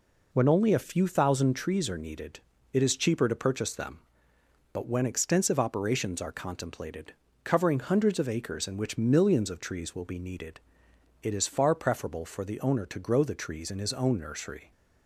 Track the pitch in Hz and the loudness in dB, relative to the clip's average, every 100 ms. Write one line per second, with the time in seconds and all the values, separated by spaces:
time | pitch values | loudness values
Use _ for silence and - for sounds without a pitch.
0 | _ _ _ - 131 170 220 156 - 175 | _ _ _ 4 6 6 6 2 2 0
1 | 185 - 139 135 135 127 - 190 147 85 | 2 4 4 4 2 2 0 0 -2 -6
2 | 80 78 76 - _ _ _ 131 131 - | -8 -10 -12 -14 _ _ _ 2 2 2
3 | - 165 123 113 131 131 110 - 73 - | 2 2 2 2 -2 0 -6 -6 -10 -12
4 | _ _ _ _ _ _ _ - - 120 | _ _ _ _ _ _ _ -8 -2 0
5 | 127 - - 175 - 143 113 104 101 107 | 0 -2 2 2 4 2 2 0 0 0
6 | 101 87 82 - 92 87 85 - 80 80 | -2 -4 -8 -8 -8 -8 -10 -10 -10 -10
7 | - - _ _ - 165 175 139 - 196 | -16 -20 _ _ 0 2 4 0 2 2
8 | 214 180 131 110 - 78 - 98 107 - | 4 2 -2 -2 -4 -8 -6 -4 -4 0
9 | 113 147 202 147 98 85 - 92 85 92 | 4 6 6 4 0 -6 -8 -8 -8 -10
10 | 87 92 92 90 80 - _ _ _ _ | -8 -8 -8 -10 -12 -16 _ _ _ _
11 | _ _ 110 101 - - 143 160 - 117 | _ _ -4 -2 -2 2 2 2 0 -2
12 | 98 82 80 - 95 107 131 135 90 98 | -4 -8 -8 -8 -8 -4 0 -2 -4 -10
13 | 90 123 151 95 - 78 82 98 104 131 | 0 2 2 -4 -8 -10 -8 -6 -6 -2
14 | 127 110 76 76 - 69 - _ _ _ | 0 0 -4 -12 -12 -14 -16 _ _ _